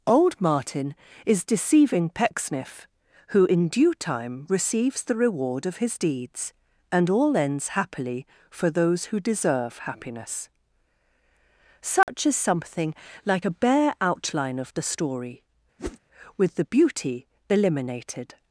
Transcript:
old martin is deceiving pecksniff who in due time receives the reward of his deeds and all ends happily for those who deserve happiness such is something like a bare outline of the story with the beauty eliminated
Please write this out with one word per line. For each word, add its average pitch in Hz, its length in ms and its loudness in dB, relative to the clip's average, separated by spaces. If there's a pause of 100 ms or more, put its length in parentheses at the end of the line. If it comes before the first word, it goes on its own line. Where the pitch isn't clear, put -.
old 320 340 4
martin 143 540 -2 (320)
is 202 180 2
deceiving 214 640 4
pecksniff - 800 -6 (400)
who 196 180 6
in 175 220 2
due 294 260 4
time 127 560 -6
receives 220 540 0
the 247 120 -2
reward 135 520 0
of 202 100 -6
his 240 220 -4
deeds 131 560 -4 (360)
and 180 200 4
all 262 260 2
ends 143 340 0
happily 123 560 -6 (240)
for - 200 -2
those 170 360 0
who 214 140 -4
deserve 147 600 -2
happiness 117 680 -12 (1300)
such - 440 0
is 285 100 2
something 165 580 -2 (320)
like 190 200 0
a 202 80 0
bare 277 480 2
outline 139 600 -2
of 127 160 -8
the 160 80 -4
story 123 600 -6 (920)
with 185 200 0
the 170 80 0
beauty 190 640 0 (220)
eliminated 139 880 -2 (140)